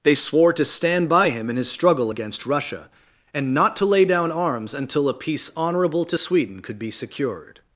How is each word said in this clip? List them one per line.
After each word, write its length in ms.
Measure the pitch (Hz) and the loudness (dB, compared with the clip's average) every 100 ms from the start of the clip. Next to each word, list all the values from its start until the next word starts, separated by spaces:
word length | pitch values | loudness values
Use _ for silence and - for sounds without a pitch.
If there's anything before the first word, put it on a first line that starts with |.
They 120 | 147 | 4
swore 360 | 143 - 151 170 | 4 4 4 4
to 120 | 165 | 4
stand 440 | 139 - 170 175 165 | 0 0 0 0 2
by 200 | 170 190 | 4 2
him 200 | 117 113 | -2 -4
in 80 | 123 | -2
his 140 | 120 | -4
struggle 380 | - 175 147 113 | 2 2 4 0
against 400 | 107 107 - 117 | -4 -6 -8 -4
Russia, 420 | 143 - 90 - _ _ _ _ | -4 -4 -10 -14 _ _ _ _
and 180 | 143 135 | -6 -2
not 220 | 135 202 - | 2 2 2
to 80 | |
lay 200 | 196 196 | 0 4
down 260 | 185 175 170 | 4 2 0
arms 420 | 165 175 123 110 | -2 -2 -4 -8
until 360 | 139 135 151 143 | -8 -4 0 0
a 40 | |
peace 380 | - - 147 - - | -2 -4 -4 -4 -2
honorable 480 | 165 175 175 160 | -2 0 0 0
to 120 | 170 | -2
Sweden 460 | 170 - 180 110 95 | -2 0 0 0 -8
could 160 | - 107 | -14 -10
be 140 | 113 | -6
secured. 720 | - 117 - 135 90 - - _ | -6 -8 -6 -6 -6 -16 -20 _